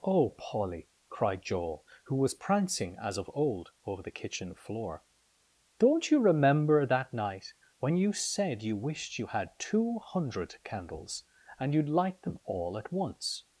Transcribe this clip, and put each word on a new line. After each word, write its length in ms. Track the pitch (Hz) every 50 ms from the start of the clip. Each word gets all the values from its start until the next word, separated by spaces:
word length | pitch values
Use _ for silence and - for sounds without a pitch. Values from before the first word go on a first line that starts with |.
| -
"Oh, 280 | 190 190 180 135 107 -
Polly!" 500 | - - - - 110 101 92 85 82 - _ _ _ _ _
cried 340 | - - 120 104 95 92 -
Joel, 420 | - 104 90 85 82 78 76 _ _ - - _
who 100 | - 135
was 180 | 135 135 127 -
prancing 640 | - - - 196 208 196 180 - - 104 87 90 -
as 200 | 107 104 95 98
of 100 | 92 - -
old 360 | 139 151 143 107 90 82 - _ _ _
over 160 | 104 98 92
the 80 | 90 -
kitchen 460 | _ - - 104 - - 95 90 87
floor, 480 | - - - 104 113 113 90 78 76 _ _ _ _ _ _ _ _ _ _ _ _ _ _ _
"don't 320 | _ 214 254 302 330 320 -
you 100 | 311 294
remember 640 | 233 196 160 151 139 139 143 151 151 151 151 151 143
that 280 | 123 131 127 131 - -
night 400 | 117 104 101 95 98 - - - _ _ _ _ _
when 180 | - 135 165
you 140 | 180 190 208
said 520 | 202 - - - - - 202 180 123 101 107
you 120 | 110 107
wished 440 | 101 110 147 160 - - - - -
you 80 | 110
had 300 | - - 107 92 - _ _
two 400 | - - - 214 226 233 233 220
hundred 560 | - - - 185 160 123 - 98 87 - - - _
candles, 600 | - - 101 90 82 82 78 - - - - _ _ _ _ _ - - -
and 140 | 131 143 147
you'd 160 | 156 151 143
light 340 | 151 170 185 190 185 _ -
them 160 | 180 180 - _
all 320 | - 98 90 85 87 95
at 140 | 110 110 -
once?" 520 | 175 190 190 120 - _ - - - - - _ _ _